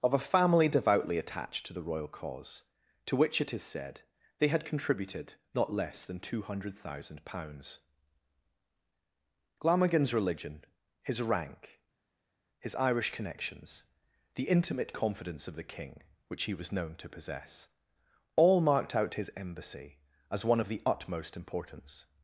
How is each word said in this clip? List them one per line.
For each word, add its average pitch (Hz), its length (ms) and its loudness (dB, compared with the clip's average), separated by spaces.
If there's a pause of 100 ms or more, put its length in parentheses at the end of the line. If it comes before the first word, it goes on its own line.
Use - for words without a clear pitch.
Of 127 120 4
a 135 40 2
family 175 480 6
devoutly 104 520 4
attached - 480 -6
to - 60 -10
the 85 100 -6
royal 78 240 -2
cause, 69 560 -8 (420)
to - 100 0
which 151 240 4
it 143 140 0
is 110 80 -2
said 69 400 -2 (380)
they 151 80 4
had 151 180 0
contributed 95 680 -2 (180)
not 123 180 0
less 98 360 -2
than 90 120 -8
two 113 220 -4
hundred 101 320 -6
thousand 76 500 -10
pounds, 76 580 -10 (1800)
Glamorgan's 165 520 4
religion, 85 540 -2 (380)
his 120 180 -2
rank, 95 600 -2 (800)
his - 160 -2
Irish 123 340 2
connections, - 760 -8 (500)
the 127 120 -4
intimate 170 440 2
confidence 90 560 -2
of 80 80 -8
the 82 80 -8
King - 400 -12 (240)
which - 160 -4
he 104 100 -2
was 85 180 -6
known 85 220 -2
to - 160 -14
possess, - 580 -8 (680)
all 180 240 8
marked 143 340 4
out 107 220 0
his 104 200 -4
embassy 82 600 -8 (320)
as 104 160 0
one 117 140 6
of 107 100 0
the 110 180 -4
utmost 90 520 -2
importance. - 680 -10 (180)